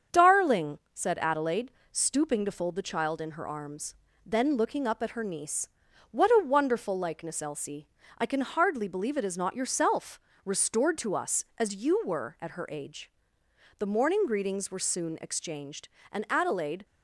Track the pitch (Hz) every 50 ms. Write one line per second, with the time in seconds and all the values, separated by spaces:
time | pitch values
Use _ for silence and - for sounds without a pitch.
0 | _ _ - 349 349 359 392 403 381 302 240 185 156 147 147 - _ _ _ -
1 | - 185 170 - - 160 160 156 160 160 165 208 254 269 _ _ _ _ - -
2 | - - - 269 311 - 247 208 202 196 - - 175 175 170 190 190 - - 170
3 | 156 156 165 156 160 160 147 165 - - 151 151 147 143 147 156 - - - _
4 | _ _ _ _ _ - 190 220 247 302 302 226 220 - - 294 277 226 226 -
5 | 233 214 - 233 226 202 170 147 147 - - - - _ _ _ _ _ _ -
6 | - _ - 233 359 415 480 440 349 254 269 285 285 262 240 - - - 190 185
7 | 180 170 156 - - 160 156 - 156 147 147 - - - 143 147 151 _ _ _
8 | - - - - 233 - 277 269 254 - - 320 339 392 330 240 208 190 165 185
9 | 196 247 294 294 208 196 170 185 180 185 - 247 262 - - - 302 392 466 -
10 | - - - - _ _ _ _ _ 185 196 - - - - 220 254 339 330 294
11 | - 220 170 139 120 - - - - _ _ - 226 202 202 190 220 294 359 466
12 | 415 233 170 143 110 117 165 _ 170 160 - 180 165 - 151 151 139 139 151 -
13 | - _ _ _ _ _ _ _ _ _ _ _ - - _ _ 214 202 208 214
14 | 262 311 381 427 403 269 220 202 190 196 190 196 190 - 190 185 - - - 185
15 | 170 165 160 - - - - - - 180 156 143 143 139 160 - - - _ _
16 | - - - 202 - - 254 302 359 359 214 180 156 147 160 190 202 _ _ _